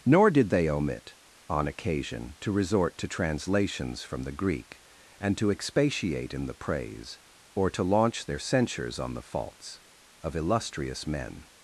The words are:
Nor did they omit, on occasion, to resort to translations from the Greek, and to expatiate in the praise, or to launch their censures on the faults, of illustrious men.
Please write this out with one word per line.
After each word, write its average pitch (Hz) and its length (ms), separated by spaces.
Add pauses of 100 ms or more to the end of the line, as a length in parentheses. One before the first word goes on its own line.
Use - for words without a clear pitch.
Nor 185 260
did 135 180
they 87 180
omit, 73 480 (320)
on 76 200
occasion, 71 720
to - 120
resort 95 460
to - 100
translations 80 960
from 65 200
the 69 100
Greek, 76 500 (380)
and 101 160
to 104 140
expatiate 92 840
in 67 120
the 64 80
praise, 58 640 (340)
or 95 160
to - 140
launch 107 420
their 73 120
censures 73 600
on 64 160
the 60 80
faults, - 600 (420)
of 76 120
illustrious 80 720
men. 62 400 (180)